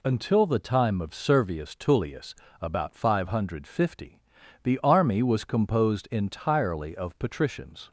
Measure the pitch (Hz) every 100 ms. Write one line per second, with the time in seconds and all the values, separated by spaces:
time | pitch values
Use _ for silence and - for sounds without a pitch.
0 | 131 123 - 208 202 120 - 127 120 95
1 | 78 - - 139 101 80 76 - - 131
2 | 76 67 - - - - 85 85 76 -
3 | 120 104 87 110 95 78 71 - 170 -
4 | - _ _ _ - _ 127 127 139 175
5 | 156 101 123 110 - 120 104 117 110 104
6 | - 110 101 - - 151 104 82 76 87
7 | 90 - 120 - 151 - 69 78 -